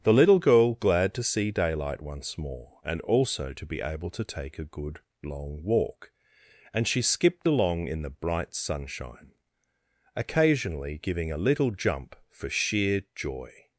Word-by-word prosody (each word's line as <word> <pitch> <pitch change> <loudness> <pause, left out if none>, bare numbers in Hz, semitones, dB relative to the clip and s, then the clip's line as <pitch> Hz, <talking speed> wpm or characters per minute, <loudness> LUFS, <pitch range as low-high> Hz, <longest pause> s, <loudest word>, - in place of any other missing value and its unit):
The 110 - +6
little 185 - +9
girl 120 -7 +7
glad 95 -4 +2
to 120 - -4
see 105 -3 +1
daylight 80 -7 -2
once 75 -2 -8
more 70 -6 -11
and 80 +1 -4
also 95 - +1
to - - -12
be - - -6
able 80 +4 -6
to - - -6
take - - -10
a 80 - -6
good 75 0 -10 0.2
long 70 +1 -9
walk, 115 +3 -1 0.6
and 115 +1 +1
she 125 - +2
skipped 175 +8 +3
along 85 - +2
in 80 -1 -5
the 70 - -8
bright 85 +4 -4
sunshine, 65 -3 -6 0.9
occasionally 85 - +1
giving 85 -3 -4
a 75 - -5
little 135 - +2
jump 80 - -3
for - - -10
sheer 100 -2 +1
joy. 65 - -7
85 Hz, 155 wpm, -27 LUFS, 75-115 Hz, 0.9 s, little